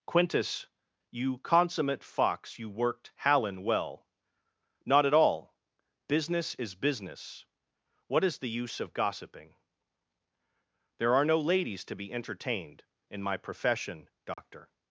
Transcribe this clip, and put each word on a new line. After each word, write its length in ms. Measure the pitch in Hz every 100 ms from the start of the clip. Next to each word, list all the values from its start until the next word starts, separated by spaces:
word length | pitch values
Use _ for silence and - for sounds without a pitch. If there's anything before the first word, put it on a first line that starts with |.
| -
"Quintus, 600 | 170 175 139 101 - - _ _ _ _
you 260 | 120 131 131
consummate 640 | - 170 175 175 139 139
fox 540 | - - 113 87 - -
you 140 | 110
worked 400 | 101 120 117 - -
Hallen 460 | 143 143 104 95
well!" 440 | 101 104 80 71 _ _ _ _ _ _ _ _
"Not 220 | - 139
at 80 | 139
all; 420 | 151 143 80 - _ _ _ _ _ -
business 480 | 151 156 170 160
is 180 | - 113
business. 720 | 95 139 123 92 71 - - - _ _ _ _ _ _
What 160 | 147
is 160 | 185 -
the 100 | 127
use 300 | 117 120 -
of 140 | 98
gossiping? 640 | - 104 - - 80 80 _ _ _ _ _ _ _ _ _ _ _ _ _ _ _
There 160 | 117
are 120 | 131
no 140 | 151 160
ladies 460 | 151 190 147 95
to 100 | -
be 160 | 98 101
entertained 720 | 120 117 95 127 107 78 73 _ _ _
in 120 | 104
my 160 | 98 95
profession, 720 | - 92 127 117 - 82 76 _
Doctor." 460 | - 85 _ 78 - _ _